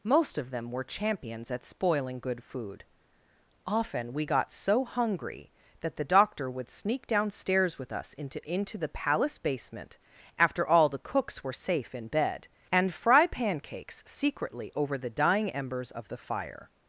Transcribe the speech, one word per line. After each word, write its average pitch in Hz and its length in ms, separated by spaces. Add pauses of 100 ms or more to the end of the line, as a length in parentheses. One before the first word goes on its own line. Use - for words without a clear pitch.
Most 269 360
of 127 100
them 120 220
were 127 120
champions 123 680
at 123 120
spoiling 135 560
good 120 240
food. 107 420 (800)
Often 139 460
we 151 120
got 143 260
so 226 320
hungry 170 680 (300)
that 156 140
the 147 100
Doctor 175 440
would 127 200
sneak - 360
downstairs 190 720
with 123 160
us - 220
into 139 260 (100)
into 196 280
the 156 100
palace 175 480
basement, 120 640 (400)
after 170 260
all 160 240
the 139 100
cooks - 440
were - 100
safe - 400
in 117 140
bed, 117 400 (240)
and 185 220
fry 277 340
pancakes 185 800
secretly - 680
over 143 220
the 123 140
dying 180 400
embers 127 400
of - 180
the 110 100
fire. 92 520 (180)